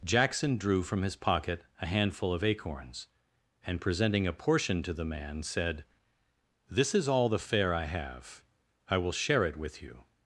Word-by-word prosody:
Jackson 130 - +3
drew 100 -2 +2
from 95 +1 -2
his 95 -2 -2
pocket - - -1 0.2
a - - -3
handful 100 -3 0
of 85 - -3
acorns, 75 - -3 0.6
and 90 -2 -3
presenting 100 +2 +2
a 85 - -1
portion 150 - +1
to 90 - -4
the 85 0 -6
man, 75 -1 -7
said: 85 -2 -2 0.9
"This 135 - +2
is 200 -6 +3
all 130 -3 +4
the 110 -2 +1
fare 100 -6 +2
I 85 -1 -1
have. 70 -6 -8 0.4
I 95 - +2
will 90 -1 0
share - - +3
it - - -4
with 75 -1 -9
you." 60 0 -17
90 Hz, 175 wpm, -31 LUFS, 80-105 Hz, 0.9 s, all